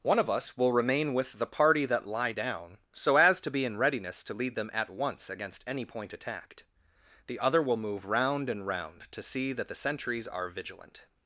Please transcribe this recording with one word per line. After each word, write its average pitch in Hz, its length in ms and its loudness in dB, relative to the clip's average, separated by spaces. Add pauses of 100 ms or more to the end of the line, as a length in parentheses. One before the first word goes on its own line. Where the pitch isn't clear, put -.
One 170 160 2
of 139 140 0
us - 260 -4
will 127 160 2
remain 131 400 2
with 131 200 -2
the 110 120 -2
party 151 400 4
that 123 220 -2
lie 113 240 -2
down, 98 480 -6 (160)
so 143 240 2
as 175 240 6
to 147 100 -6
be 135 140 0
in 107 120 -4
readiness 113 460 -2
to - 100 -10
lead 113 240 -6
them 107 160 -4
at 110 200 -4
once 113 360 -6
against 98 380 -10
any 127 220 -6
point 107 260 -10
attacked, - 520 -12 (600)
the 123 140 -8
other 139 240 8
will 123 140 4
move 104 280 -4
round 131 420 2
and 104 200 -4
round 87 440 -4
to 107 120 -12
see 135 300 -4
that 117 160 -4
the 101 60 -6
sentries 120 520 -4
are 92 220 -4
vigilant." 87 580 -12 (180)